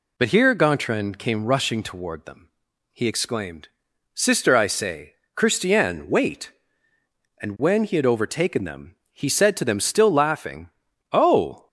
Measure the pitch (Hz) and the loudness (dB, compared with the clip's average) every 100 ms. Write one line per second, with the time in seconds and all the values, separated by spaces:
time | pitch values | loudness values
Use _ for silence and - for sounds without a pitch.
0 | _ _ 120 202 262 202 151 143 - 110 | _ _ 2 4 4 4 2 2 -2 -4
1 | 101 98 123 107 110 135 - 113 - 92 | -4 -6 -4 -2 0 -2 0 -6 -6 -10
2 | 90 80 - - 87 _ _ _ _ _ | -10 -10 -14 -20 -20 _ _ _ _ _
3 | 117 - - 113 95 80 - _ _ _ | -4 -2 -6 -6 -6 -12 -20 _ _ _
4 | _ - - 247 - 123 101 - 101 78 | _ -4 0 2 4 4 4 -2 -6 -8
5 | 76 _ _ - 226 - 185 214 107 85 | -14 _ _ -2 0 0 2 2 2 -4
6 | 76 175 269 139 - _ _ _ _ _ | -2 0 0 -6 -18 _ _ _ _ _
7 | _ _ _ _ 107 101 151 208 214 170 | _ _ _ _ -12 -2 0 0 0 0
8 | 131 117 107 - 180 120 90 69 71 _ | 0 0 -2 -2 -2 -2 -6 -10 -16 _
9 | _ _ 143 - 208 202 120 104 - - | _ _ -4 2 2 2 -2 -2 0 2
10 | 220 147 151 151 - 69 85 _ _ _ | 4 4 0 -2 -8 -14 -18 _ _ _
11 | _ 190 330 160 76 - _ | _ 2 4 4 0 -8 _